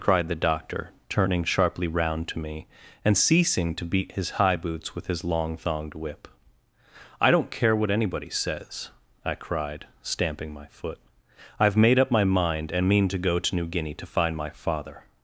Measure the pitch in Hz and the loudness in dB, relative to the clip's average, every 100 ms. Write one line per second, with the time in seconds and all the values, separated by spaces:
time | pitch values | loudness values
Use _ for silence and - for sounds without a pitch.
0 | - 92 82 82 82 80 - 87 80 - | 4 2 2 0 0 0 -4 -10 -10 -18
1 | _ - 98 90 82 - 90 - 87 82 | _ 0 2 2 0 2 0 0 -4 0
2 | 80 80 82 - 78 78 - - - - | -2 -2 -6 -8 -8 -10 -14 -20 -20 -2
3 | 107 104 - 170 170 - 85 80 85 92 | 0 2 4 2 2 0 -2 -4 -2 -2
4 | - - 90 - 98 90 82 80 - 87 | -2 -6 -6 0 2 2 -4 -6 -8 -10
5 | - 85 87 82 80 80 85 78 78 80 | -6 -4 -2 -2 -2 -4 -4 -4 -6 -8
6 | 78 73 - _ _ _ _ _ _ - | -10 -10 -20 _ _ _ _ _ _ -20
7 | - - 120 165 123 - 113 110 104 104 | -20 0 4 4 0 0 2 2 2 2
8 | 104 80 76 - - 78 - - - _ | 0 -2 -6 -6 -4 -6 -8 -14 -14 _
9 | _ _ 82 76 - 82 73 76 - _ | _ _ -8 -8 -4 -4 -4 -8 -14 _
10 | - - 85 76 80 73 73 - 82 78 | -10 -4 -4 -2 -8 -10 -16 -10 -10 -10
11 | _ _ _ _ - - 107 98 113 127 | _ _ _ _ -20 2 4 6 6 6
12 | 131 113 98 95 85 78 80 87 92 101 | 4 4 4 4 2 0 -2 0 4 4
13 | 95 90 90 87 - 87 85 87 78 73 | 4 2 0 0 0 -2 -2 -4 -4 -8
14 | - - 82 80 76 - - 78 71 71 | -4 -2 0 -2 -6 -4 -4 -4 -6 -16
15 | _ _ | _ _